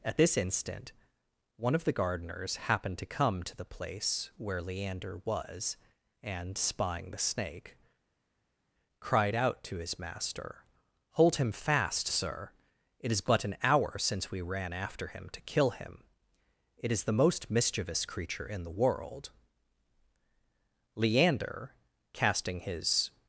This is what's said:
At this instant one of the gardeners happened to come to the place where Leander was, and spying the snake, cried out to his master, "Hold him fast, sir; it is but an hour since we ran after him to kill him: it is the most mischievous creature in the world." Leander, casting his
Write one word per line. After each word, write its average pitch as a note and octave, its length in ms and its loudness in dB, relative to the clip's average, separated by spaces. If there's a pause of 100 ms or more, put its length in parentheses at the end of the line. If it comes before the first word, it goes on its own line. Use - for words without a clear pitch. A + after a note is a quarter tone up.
At - 160 0
this - 200 6
instant F#2 560 -4 (640)
one B2 180 0
of E3+ 80 0
the D3+ 100 2
gardeners F2+ 640 -2
happened G2+ 420 0
to - 80 -6
come G2+ 380 2
to - 140 -10
the F2+ 80 -8
place - 720 -6
where G2 240 -4
Leander F#2 640 -4
was, F#2 500 -4 (480)
and F#2 340 -4
spying F2+ 540 -2
the G2 60 -8
snake, - 580 -4 (1200)
cried G#2 340 4
out A#2+ 300 0
to - 140 -8
his E2 200 -6
master, - 680 -8 (500)
"Hold E3 240 6
him B2 140 2
fast, - 560 0
sir; - 440 -4 (480)
it B2 120 -2
is G#2+ 100 2
but A2+ 220 4
an G2 200 -4
hour B2+ 340 4
since - 320 -2
we F#2 140 -4
ran F#2 280 -2
after F#2 360 -6
him - 240 -12
to - 100 -14
kill C#3 300 2
him: - 320 -12 (760)
it A#2 140 -2
is A2+ 140 2
the A2 140 4
most E3 300 4
mischievous G2 560 2
creature - 400 -6
in F#2+ 200 -6
the E2+ 140 -8
world." A#2+ 540 0 (1700)
Leander, A#2+ 800 2 (340)
casting F#2+ 480 0
his - 520 -2 (180)